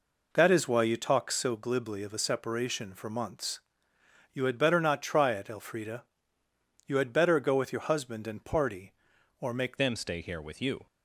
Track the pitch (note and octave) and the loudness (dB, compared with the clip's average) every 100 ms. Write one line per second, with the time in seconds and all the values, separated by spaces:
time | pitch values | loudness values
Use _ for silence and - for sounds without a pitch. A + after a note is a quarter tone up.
0 | _ _ _ - F3 F3 - A#2 A2+ A2+ | _ _ _ 4 6 6 4 2 2 0
1 | - C3+ - - B2+ A2+ A#2+ B2 A2+ G2+ | 2 0 2 -4 -2 -2 -2 -2 -2 -8
2 | G2+ G#2 - B2 A#2 A#2 B2 - G#2 F#2+ | -6 -6 -4 -4 -2 -4 -4 -6 -8 -12
3 | A2+ A2+ G#2 - - - _ _ _ _ | -8 -6 -6 -8 -10 -10 _ _ _ _
4 | _ _ _ C#3+ C3 A#2+ D3+ E3+ D#3+ C#3 | _ _ _ -2 -2 2 4 4 2 0
5 | - D#3 C#3 G#2 G2+ G#2 - A2+ G#2+ A#2+ | 0 2 4 2 -6 -12 -10 -8 -8 -10
6 | _ _ _ _ _ _ _ _ - C3+ | _ _ _ _ _ _ _ _ -2 0
7 | C3 C3+ F3 D#3+ C3 C3+ C3 A#2+ - D#3 | 2 4 4 4 4 2 0 -4 0 -2
8 | B2+ A2+ A2 A2 - E3 C3+ F#2+ G2 _ | -2 -8 -8 -10 -2 0 0 -4 -16 _
9 | _ _ _ _ C3+ A#2+ B2+ - C3+ A2+ | _ _ _ _ -6 -2 -4 0 -2 -2
10 | - E2+ D#2+ E2 D2+ - C3 A2+ - _ | -6 -8 -6 -10 -10 -6 -6 -6 -10 _